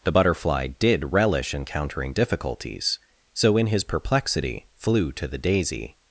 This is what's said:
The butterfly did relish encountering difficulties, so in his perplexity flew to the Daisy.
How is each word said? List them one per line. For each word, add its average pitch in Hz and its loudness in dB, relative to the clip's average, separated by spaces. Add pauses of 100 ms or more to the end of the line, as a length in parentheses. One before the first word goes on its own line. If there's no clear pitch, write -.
The 90 0
butterfly 80 2 (120)
did 80 2
relish 90 2
encountering 71 -4
difficulties, - -4 (340)
so 107 4
in 117 2
his 104 0
perplexity - -2
flew 104 0
to - -6
the 67 -6
Daisy. 80 -2 (140)